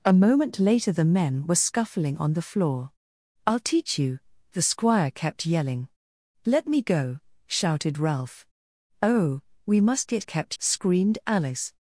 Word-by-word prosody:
A 195 - +6
moment 240 +7 +5
later 215 +2 +3
the 165 -3 +1
men 160 -5 +1
were 175 - +2
scuffling 175 -7 +1
on 150 -1 -1
the 170 - -2
floor. 140 -9 -3 0.6
"I'll 225 +3 +3
teach 330 +6 0
you!" 130 -3 -2 0.3
the 175 - -3
squire 220 -2 +3
kept 155 +3 -5
yelling. 135 -7 -2 0.6
"Let 295 +8 +2
me 300 -1 +2
go!" 140 - -2 0.3
shouted 160 -4 -1
Ralph. 145 -5 -4 0.6
"Oh, 185 - +2 0.2
we 210 0 +4
must 245 +6 +2
get 225 -5 -2
kept!" 155 -5 -5
screamed 190 +3 +2
Alice. 145 - -2
175 Hz, 145 wpm, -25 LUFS, 145-215 Hz, 0.6 s, A